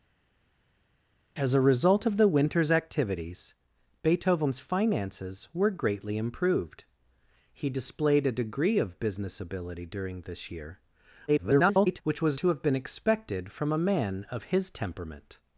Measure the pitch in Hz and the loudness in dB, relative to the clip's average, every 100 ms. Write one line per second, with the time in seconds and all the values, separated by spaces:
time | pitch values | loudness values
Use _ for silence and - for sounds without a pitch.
0 | _ _ _ _ _ _ _ _ _ _ | _ _ _ _ _ _ _ _ _ _
1 | _ _ _ - 135 135 135 123 175 202 | _ _ _ -4 2 6 6 6 4 4
2 | 233 202 208 147 147 175 151 165 - - | 2 4 4 4 2 2 2 0 0 -2
3 | 110 87 82 90 - _ _ _ _ _ | 0 -2 -4 -10 -14 _ _ _ _ _
4 | 160 175 185 170 147 131 - 180 220 143 | 0 2 2 2 0 -2 -4 0 2 0
5 | 98 - 92 95 - 170 208 180 113 101 | -2 -6 -8 -8 -10 -2 -2 0 -2 -2
6 | 104 107 117 - 180 151 85 - - _ | -4 -4 -4 -2 0 0 -2 -12 -20 _
7 | _ _ _ _ _ - 139 127 - - | _ _ _ _ _ -6 -6 -4 -6 -2
8 | 151 147 135 117 113 120 175 220 101 - | 2 4 2 -2 -4 -2 0 2 -2 -2
9 | 113 98 98 - 87 95 87 85 87 101 | -4 -4 -8 -8 -8 -6 -6 -8 -8 -6
10 | 95 92 85 87 - 85 76 - _ _ | -6 -8 -10 -12 -10 -10 -10 -16 _ _
11 | _ - - 147 90 139 180 196 208 - | _ -14 0 0 4 6 6 4 2 0
12 | 156 147 160 135 180 147 151 135 131 - | -4 0 0 2 0 0 0 0 -2 -4
13 | 220 220 - 95 92 - 147 156 180 185 | 0 -2 -2 -6 -6 -4 -2 0 0 0
14 | 104 95 101 120 - 185 185 - 98 85 | 0 -4 -6 -10 -2 -2 -2 -6 -8 -6
15 | 82 73 _ - _ | -10 -12 _ -20 _